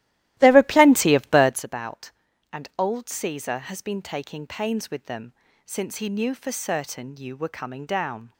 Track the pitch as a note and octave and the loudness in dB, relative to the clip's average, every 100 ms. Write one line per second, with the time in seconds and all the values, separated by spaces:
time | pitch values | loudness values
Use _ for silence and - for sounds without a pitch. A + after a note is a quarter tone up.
0 | _ _ _ _ C4 C4 C4+ D4+ D4+ B3 | _ _ _ _ 8 8 6 6 8 8
1 | E3+ C#3+ _ D3+ C3 - - B2 A2+ - | 4 2 _ 4 4 0 -12 -10 -12 -14
2 | - _ _ _ _ D3+ C#3+ - F#3+ A#3+ | -20 _ _ _ _ -16 -12 -4 -4 -4
3 | A#3+ - G3 D3 - B2 C3+ F#3 - G3+ | -10 -8 -8 -6 -6 -8 -8 -12 -8 -8
4 | - D3+ C#3+ D#3 D3 - G#3+ A3+ - C#3 | -8 -10 -10 -14 -14 -8 -4 -6 -6 -12
5 | - A#2 A#2+ _ _ _ _ - F#3 - | -10 -12 -12 _ _ _ _ -10 -8 -8
6 | - G3+ A#3 C4 C4+ A#3+ - E3 C#3 - | -8 -4 -4 -4 -10 -10 -6 -6 -6 -14
7 | B2+ C#3 C3 C3 D#3+ - B2+ C3 C#3+ G3 | -14 -14 -14 -10 -10 -10 -14 -12 -8 -6
8 | D#3 A2+ A#2 | -6 -12 -16